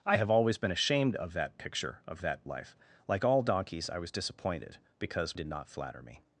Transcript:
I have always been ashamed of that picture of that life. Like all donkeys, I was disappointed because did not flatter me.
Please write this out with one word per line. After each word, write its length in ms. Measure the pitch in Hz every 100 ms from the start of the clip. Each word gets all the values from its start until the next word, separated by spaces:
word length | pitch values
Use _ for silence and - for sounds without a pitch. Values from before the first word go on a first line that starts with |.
I 140 | 202 147
have 140 | 104
always 260 | 113 117 107
been 140 | 104
ashamed 440 | 90 - 143 135 -
of 160 | 90
that 260 | 85 69 -
picture 420 | - - 67 - -
of 160 | 82
that 260 | 85 69
life. 320 | - 65 - - - - -
Like 180 | 98
all 160 | 120 131
donkeys, 480 | 120 95 95 82 -
I 80 | 87
was 140 | 87
disappointed 680 | 101 - - 98 82 - - _ _
because 360 | 107 92 80
did 140 | 82 78
not 220 | 76 71
flatter 340 | - 67 64
me. 180 | 60 60 _ _